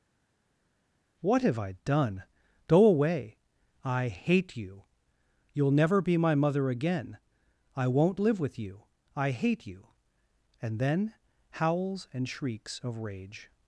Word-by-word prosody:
What 260 Hz, -, +2 dB
have 145 Hz, -, +2 dB
I 95 Hz, -3 st, -7 dB
done? 130 Hz, -10 st, 0 dB, 0.5 s
Go 170 Hz, +6 st, +9 dB
away! 155 Hz, -, +3 dB, 0.4 s
I 125 Hz, -1 st, -2 dB
hate 175 Hz, -, 0 dB
you! 100 Hz, -3 st, -12 dB, 0.7 s
You'll 140 Hz, -1 st, +2 dB
never 160 Hz, +7 st, +5 dB
be 180 Hz, -2 st, +1 dB
my 165 Hz, -2 st, +3 dB
mother 140 Hz, -2 st, +1 dB
again. 130 Hz, -3 st, -3 dB, 0.6 s
I 130 Hz, -1 st, -1 dB
won't 160 Hz, +9 st, +2 dB
live 220 Hz, +1 st, +2 dB
with 140 Hz, -6 st, -4 dB
you! 105 Hz, -1 st, -11 dB, 0.3 s
I 140 Hz, -1 st, 0 dB
hate 225 Hz, -, -2 dB
you!' 100 Hz, +3 st, -16 dB, 0.7 s
And 110 Hz, -2 st, -5 dB
then 170 Hz, +12 st, -1 dB, 0.4 s
howls 180 Hz, +3 st, -2 dB
and 130 Hz, 0 st, -5 dB
shrieks 125 Hz, -5 st, -7 dB
of 120 Hz, -2 st, -7 dB
rage. 100 Hz, -1 st, -12 dB
140 Hz, 130 wpm, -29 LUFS, 115-175 Hz, 0.7 s, Go